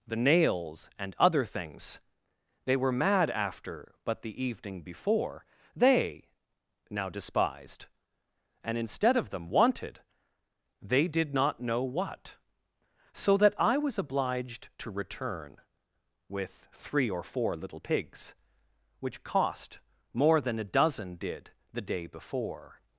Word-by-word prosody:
The 115 Hz, -, -3 dB
nails 115 Hz, -, +3 dB
and 95 Hz, -1 st, -6 dB
other -, -, +6 dB
things -, -, -6 dB, 0.7 s
they 130 Hz, -, +4 dB
were 130 Hz, 0 st, +2 dB
mad 180 Hz, +7 st, +4 dB
after 100 Hz, -3 st, -5 dB
but 115 Hz, -, -2 dB
the 115 Hz, +3 st, -6 dB
evening 100 Hz, -7 st, -5 dB
before, 200 Hz, -, -2 dB, 0.3 s
they 255 Hz, 0 st, +4 dB, 0.6 s
now -, -, -2 dB
despised, -, -, -3 dB, 0.8 s
and 115 Hz, 0 st, -2 dB
instead 205 Hz, -, +3 dB
of 245 Hz, -, -1 dB
them 85 Hz, -2 st, -7 dB
wanted 225 Hz, -, +3 dB, 0.8 s
they 130 Hz, -, +3 dB
did 160 Hz, -3 st, 0 dB
not 135 Hz, -2 st, +2 dB
know 120 Hz, +1 st, 0 dB
what; 150 Hz, +10 st, -5 dB, 0.8 s
so 200 Hz, 0 st, +4 dB
that 210 Hz, 0 st, +7 dB
I 235 Hz, -, +4 dB
was 290 Hz, -4 st, -1 dB
obliged 125 Hz, -3 st, -2 dB
to 115 Hz, -, -7 dB
return, 95 Hz, -, -6 dB, 0.7 s
with 95 Hz, -1 st, -7 dB
three 140 Hz, -6 st, 0 dB
or 90 Hz, -2 st, -3 dB
four -, -, -2 dB
little -, -, -10 dB
pigs, -, -, -3 dB, 0.7 s
which -, -, -6 dB
cost -, -, -1 dB, 0.3 s
more 155 Hz, +6 st, +6 dB
than 120 Hz, -4 st, -2 dB
a 110 Hz, -, -2 dB
dozen 100 Hz, -, +2 dB
did 85 Hz, -, -7 dB, 0.2 s
the -, -, -3 dB
day 85 Hz, -2 st, -4 dB
before. -, -, -7 dB
125 Hz, 130 wpm, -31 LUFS, 100-160 Hz, 0.8 s, that